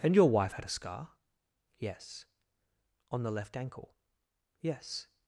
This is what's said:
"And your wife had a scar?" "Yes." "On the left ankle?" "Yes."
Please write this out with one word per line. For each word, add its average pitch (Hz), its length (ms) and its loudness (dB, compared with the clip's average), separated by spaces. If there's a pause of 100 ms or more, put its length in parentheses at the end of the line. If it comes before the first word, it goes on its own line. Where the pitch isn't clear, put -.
"And 175 120 4
your 190 140 10
wife 104 260 2
had - 120 -10
a - 40 -14
scar?" 117 440 -10 (640)
"Yes." - 480 -10 (840)
"On 123 120 -2
the 113 80 -2
left 104 260 -6
ankle?" - 400 -12 (640)
"Yes." - 480 -8 (200)